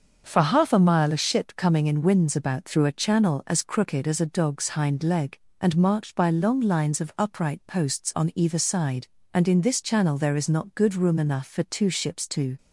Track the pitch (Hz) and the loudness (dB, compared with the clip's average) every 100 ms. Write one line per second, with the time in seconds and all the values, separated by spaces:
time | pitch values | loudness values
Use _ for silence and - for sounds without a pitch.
0 | _ _ - 190 151 262 320 202 175 165 | _ _ 0 2 4 2 4 4 4 4
1 | 151 151 - 220 - - 180 160 151 151 | 2 0 -2 -2 -4 -2 0 2 2 0
2 | 165 196 156 147 143 131 - 156 147 - | 2 2 2 0 -4 -6 -2 0 0 0
3 | - 214 196 139 - 170 - - 196 143 | 0 2 2 0 -2 -4 -2 -4 -2 -2
4 | 147 156 160 - 156 143 - 156 147 139 | -2 -2 -2 0 -2 -2 -6 -2 -2 0
5 | 165 175 139 - - _ 185 160 185 208 | 0 0 -2 -8 -20 _ 0 2 2 0
6 | - - 175 165 202 262 220 170 151 151 | -4 -2 0 2 0 0 0 0 0 -2
7 | 156 - 208 - 160 143 - 190 143 - | -6 -4 -6 -2 -4 -4 -6 -2 -2 -4
8 | - - 160 - 170 165 - 190 147 127 | -6 -4 -2 0 -2 0 -2 -2 -2 -4
9 | - _ _ 180 175 180 190 262 - 220 | -10 _ _ 0 2 2 2 -2 -2 0
10 | 180 143 151 147 147 156 - - 214 185 | 2 0 0 0 0 -2 -2 0 0 2
11 | 180 165 151 135 - - 156 - 196 - | 0 2 0 -2 -4 -6 -6 -2 -2 0
12 | 151 - - - 135 135 _ | -6 -8 -8 -4 -4 -6 _